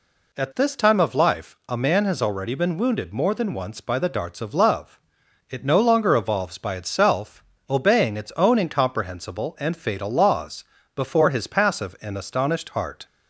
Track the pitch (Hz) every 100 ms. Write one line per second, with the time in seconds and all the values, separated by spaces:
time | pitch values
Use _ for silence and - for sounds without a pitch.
0 | _ _ _ - 135 - 285 - 214 214
1 | 147 131 165 82 - _ - 120 135 185
2 | 202 165 110 98 95 135 180 165 254 202
3 | 87 107 170 208 220 110 92 - - 127
4 | 175 113 85 - 107 143 214 90 71 _
5 | _ _ _ _ _ 127 135 170 233 226
6 | 208 127 104 101 90 - 107 92 - -
7 | 202 98 107 - _ _ - 135 180 233
8 | 123 104 - - 196 240 170 - 131 -
9 | 90 90 - 95 131 - 151 175 120 98
10 | 101 131 196 104 76 - - _ _ -
11 | 131 160 156 135 - - 208 - 95 -
12 | 107 98 - 131 139 160 - 113 80 -
13 | - _